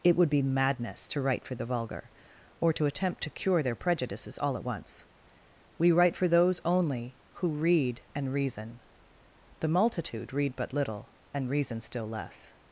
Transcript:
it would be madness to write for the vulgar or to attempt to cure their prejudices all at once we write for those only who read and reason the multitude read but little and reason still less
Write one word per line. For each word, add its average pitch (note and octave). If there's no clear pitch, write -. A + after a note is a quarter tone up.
it F3
would E3+
be D3
madness C3+
to D3
write B2+
for -
the A#2+
vulgar A#2
or E3
to D3+
attempt F3
to -
cure F3+
their B2+
prejudices C3
all C3+
at F#2
once -
we E3+
write F3
for F#3
those F3
only D3
who F3
read D3+
and C#3
reason A#2+
the D3+
multitude D#3+
read C#3
but -
little A2+
and C3+
reason C3
still A2+
less G#2+